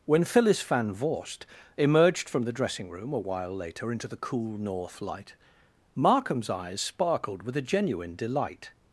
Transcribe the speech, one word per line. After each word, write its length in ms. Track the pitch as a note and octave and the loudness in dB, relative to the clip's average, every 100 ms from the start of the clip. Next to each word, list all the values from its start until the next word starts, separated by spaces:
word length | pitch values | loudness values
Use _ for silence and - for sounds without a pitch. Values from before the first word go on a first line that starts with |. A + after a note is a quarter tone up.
When 180 | - D#3 | 4 4
Phyllis 400 | E3+ A#3+ A3+ F#3+ | 6 4 6 2
Van 300 | - C3 G#2+ | 2 0 0
Vorst 520 | G2 D3 G#2+ - - - - - - | -2 -2 -2 -6 -14 -16 -20 -14 0
emerged 500 | D3 D#3 E3+ F3+ - | 6 8 6 4 -4
from 140 | C#3+ | -2
the 120 | A#2 | -2
dressing 360 | A#2+ A#2 - F#2 | -2 -2 -2 -8
room 240 | F2 A#2+ | -10 -6
a 60 | C#3 | -4
while 360 | F#2+ F#2 F2+ | -2 -4 -4
later 360 | F#2+ E2+ - A2+ | -6 -8 -6 -6
into 160 | A#2 - | -4 -6
the 100 | A2+ | -8
cool 400 | - B2+ A2+ G#2 | -4 -4 -4 -4
north 420 | G#2 F#2 F2+ - | -4 -4 -6 -8
light, 360 | G2 F2 - - _ _ _ _ _ | -8 -8 -12 -20 _ _ _ _ _
Markham's 560 | - E3 C4 B3+ C3+ A2 | 2 4 4 2 -4 -2
eyes 320 | F#2 F2 G2 | -4 -4 -6
sparkled 640 | - - F3 D#3 - G2 | -8 0 2 2 -2 -6
with 140 | G#2 C#3 | -4 -6
a 100 | B2 | 0
genuine 480 | G3 G3 F2+ F2 | 0 2 -2 -4
delight. 560 | E2+ A2+ C#3 G2 - - _ _ | -6 -2 -2 -2 -8 -20 _ _